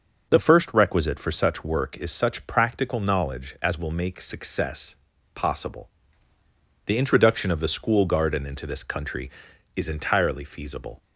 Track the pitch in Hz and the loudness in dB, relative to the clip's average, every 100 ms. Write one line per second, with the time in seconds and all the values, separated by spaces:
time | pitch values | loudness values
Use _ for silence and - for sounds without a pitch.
0 | _ _ _ 165 - 170 - 110 101 90 | _ _ _ 2 6 4 6 2 4 2
1 | 76 69 80 - 85 - 78 78 67 - | 0 -4 -2 0 0 -2 -4 -4 -4 -6
2 | 78 - 117 - - - 117 - 135 117 | 0 2 2 -2 -2 0 0 -2 -4 -2
3 | 101 98 73 64 67 - 90 85 82 82 | 0 0 0 -4 -12 -4 -4 -2 -4 -2
4 | 92 - - - - - 69 - - - | -4 -2 -2 0 2 2 2 -2 -4 -6
5 | _ _ _ - 82 73 73 53 - _ | _ _ _ -4 -2 0 -4 -8 -18 _
6 | _ _ _ _ _ _ _ _ - 113 | _ _ _ _ _ _ _ _ -4 -2
7 | 135 127 113 - 92 80 78 - - 107 | 2 6 4 4 -2 0 0 0 2 2
8 | 90 82 80 73 71 67 71 71 - 76 | 4 2 0 -2 -6 -8 -4 -4 -2 -8
9 | 76 - 65 - - _ _ - 85 78 | -6 -8 -10 -16 -20 _ _ -4 -4 -4
10 | - 101 85 69 71 - 73 69 57 55 | 0 2 2 -2 -10 -10 -8 -8 -10 -16
11 | _ | _